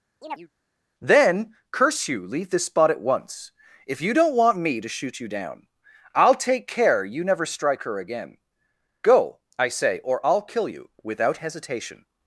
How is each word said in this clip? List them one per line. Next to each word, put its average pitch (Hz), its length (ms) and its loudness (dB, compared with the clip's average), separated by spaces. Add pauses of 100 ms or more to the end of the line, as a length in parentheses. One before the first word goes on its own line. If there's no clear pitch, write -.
(1000)
"Then, 202 540 4 (160)
curse - 360 0
you, 101 180 -4
leave 147 240 -6
this 175 160 0
spot 160 240 4
at - 120 -2
once, - 500 -4 (340)
if 135 160 -8
you 208 140 -2
don't 320 200 2
want 233 220 2
me 151 240 -4
to 110 80 -10
shoot - 300 -10
you 120 80 -10
down. 95 400 -10 (480)
I'll 190 180 6
take 254 340 -2
care 135 380 2
you 123 180 -8
never 175 220 0
strike 143 380 -4
her 104 160 -6
again! 95 400 -10 (640)
Go! 196 340 4 (220)
I 127 100 2
say, 110 340 -2
or 127 240 -2
I'll 190 180 2
kill 202 260 -4
you 76 240 -12 (100)
without 113 380 -2
hesitation!" 151 680 -10 (220)